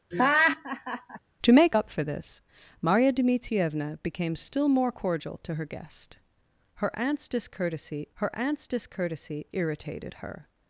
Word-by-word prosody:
To 235 Hz, -, +8 dB
make 310 Hz, +1 st, +9 dB
up 215 Hz, -, +2 dB
for 155 Hz, -, -3 dB
this, 145 Hz, 0 st, -2 dB, 0.4 s
Marya 220 Hz, +11 st, +5 dB
Dmitrievna 195 Hz, -, 0 dB
became 170 Hz, -1 st, -3 dB
still 280 Hz, -, +1 dB
more 260 Hz, -3 st, +3 dB
cordial 175 Hz, -9 st, -4 dB
to 170 Hz, -, -6 dB
her 160 Hz, +1 st, -5 dB
guest; 150 Hz, -, -10 dB, 0.6 s
her -, -, -3 dB
aunt's 290 Hz, +5 st, -2 dB
discourtesy 165 Hz, -, -4 dB
her 205 Hz, 0 st, -4 dB
aunt's 290 Hz, +4 st, -2 dB
discourtesy 165 Hz, -, -5 dB
irritated 160 Hz, -6 st, -5 dB
her. -, -, -12 dB
190 Hz, 125 wpm, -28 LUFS, 160-250 Hz, 0.6 s, make